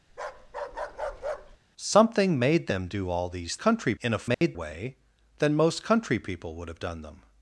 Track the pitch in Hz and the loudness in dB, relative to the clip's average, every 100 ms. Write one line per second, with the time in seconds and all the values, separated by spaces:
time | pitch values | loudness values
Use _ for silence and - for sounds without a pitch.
0 | _ 494 508 - - - 571 - - - | _ -14 -14 -14 -14 -10 -8 -8 -10 -6
1 | 571 - 554 571 - - _ - - 196 | -8 -6 -8 -8 -12 -20 _ -10 4 6
2 | 226 220 190 143 127 165 - 98 92 101 | 6 4 2 4 4 2 0 -2 -2 -4
3 | 92 87 90 90 85 - 220 226 - 101 | -2 -2 -2 -6 -8 0 0 2 0 -2
4 | 120 110 - - 165 107 78 78 120 - | 0 -2 0 0 0 -2 -10 -8 -10 -12
5 | _ _ _ _ 147 151 160 160 - 226 | _ _ _ _ 2 4 4 2 2 2
6 | 226 107 - 90 85 80 85 82 92 85 | 2 -2 -2 -8 -8 -8 -10 -8 -8 -8
7 | 76 - - _ | -12 -18 -20 _